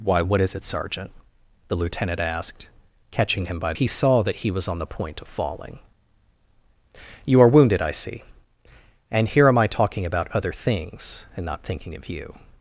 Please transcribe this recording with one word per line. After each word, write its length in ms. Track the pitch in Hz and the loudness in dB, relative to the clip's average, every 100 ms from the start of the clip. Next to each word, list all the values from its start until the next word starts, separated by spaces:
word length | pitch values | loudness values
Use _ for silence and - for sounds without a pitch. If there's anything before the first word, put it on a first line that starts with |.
"Why, 180 | 104 90 | 2 0
what 200 | 90 98 | 2 2
is 140 | 95 | 2
it, 80 | 98 | -2
sergeant?" 480 | - 82 95 - - - _ _ _ _ _ | -4 -6 -6 -8 -10 -16 _ _ _ _ _
the 80 | |
lieutenant 440 | 85 85 - 90 87 | -4 -2 -4 -4 -2
asked, 500 | 82 82 - - - - _ _ _ | -4 -2 -6 -6 -20 -20 _ _ _
catching 340 | - 107 - | -2 0 -2
him 140 | 87 87 | -4 -4
by 140 | 82 | -4
he 160 | 82 120 | -2 2
saw 340 | - 135 127 | 4 4 4
that 140 | 104 - | 2 -2
he 160 | 110 | -4
was 160 | 92 92 | -2 -4
on 100 | 87 | -4
the 80 | 76 | -8
point 360 | - 80 78 | -8 -8 -10
of 60 | - | -10
falling. 520 | - 73 - - - - _ _ _ _ _ _ _ _ _ _ - - - | -6 -6 -6 -14 -18 -20 _ _ _ _ _ _ _ _ _ _ -20 -20 -12
"You 160 | - 127 | 2 6
are 80 | 120 | 8
wounded, 340 | 147 131 90 | 8 6 2
I 100 | 78 | 0
see; 320 | - - - - - _ _ - - - _ _ | 0 0 -4 -18 -20 _ _ -20 -20 -20 _ _
and 180 | 110 110 | 0 2
here 200 | 147 143 | 6 6
am 100 | 123 | 6
I 100 | 107 | 2
talking 360 | - 104 - 87 | 2 0 0 -4
about 240 | 87 80 | -4 -4
other 200 | 110 95 | -4 -4
things 760 | - - 101 82 - - - - - | -4 -2 -2 -6 -8 -6 -6 -10 -10
and 100 | 85 | -8
not 180 | 71 | -8
thinking 320 | - 113 - - | -8 -10 -10 -14
of 120 | - | -12
you." 280 | 80 - - - - | -12 -12 -18 -20 -20